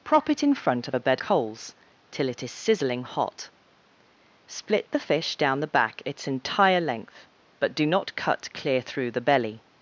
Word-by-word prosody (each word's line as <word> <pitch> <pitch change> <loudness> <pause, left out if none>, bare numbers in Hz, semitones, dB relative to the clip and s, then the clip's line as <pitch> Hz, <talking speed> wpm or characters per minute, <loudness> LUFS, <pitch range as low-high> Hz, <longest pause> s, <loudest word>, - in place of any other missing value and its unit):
Prop 310 0 +4
it 300 -1 +1
in 285 -1 +5
front 120 - -1
of 140 - -4
a 130 - 0
bed 130 -1 +2
coals 110 0 -1 0.4
till 140 -3 -1
it 120 +1 -8
is 125 - -7
sizzling 135 - 0
hot. 120 - -5 1.0
Split 475 - -2
the 295 - +1
fish 160 - 0
down 140 -2 +2
the 155 - -2
back 115 -5 +2
its 140 - -7
entire 175 +8 +4
length, 125 -9 -6 0.3
but - - 0
do 155 - +2
not 185 +6 0
cut - - -2
clear 130 -4 0
through 125 0 -4
the 125 - -3
belly. 120 -5 +2
135 Hz, 185 wpm, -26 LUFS, 125-180 Hz, 1.0 s, in